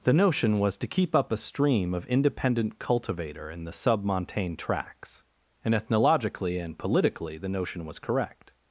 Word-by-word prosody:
The 125 - +5
notion 150 - +4
was 100 -1 +1
to - - -4
keep 185 -3 0
up 135 - +3
a 110 - +1
stream 110 -8 +1
of 90 -1 -4
independent 125 -4 +1
cultivator 85 -11 -3
in 85 0 -10
the 85 - -9
Sub 115 -1 +1
Montane 95 -3 -2
Tracts; - - -6 0.4
and 115 - +3
ethnologically 110 - +2
and 85 -2 -6
politically 80 -1 0
the 95 - -7
notion 95 -3 -4
was 75 - -9
correct. - - -3
100 Hz, 165 wpm, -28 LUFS, 90-125 Hz, 0.4 s, The